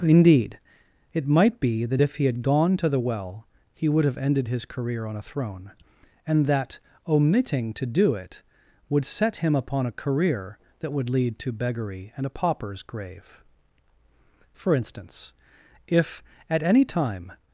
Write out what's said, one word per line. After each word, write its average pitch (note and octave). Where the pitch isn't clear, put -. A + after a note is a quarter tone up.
Indeed, E3
it D3
might F3
be A#2
that B2+
if C#3+
he D3
had B2
gone D3+
to E3+
the C3+
well G#2+
he D#3
would D3+
have C3
ended C3+
his A#2+
career A#2+
on G#2+
a G#2
throne, G2
and D#3
that C3+
omitting D3+
to -
do C#3
it F#2
would D3
set -
him D#3+
upon C3+
a A#2
career C3+
that D3
would B2+
lead B2
to B2+
beggary G#2+
and C3+
a C3+
pauper's A#2
grave. F#2
For F3+
instance: -
if -
at D#3+
any A3+
time G2+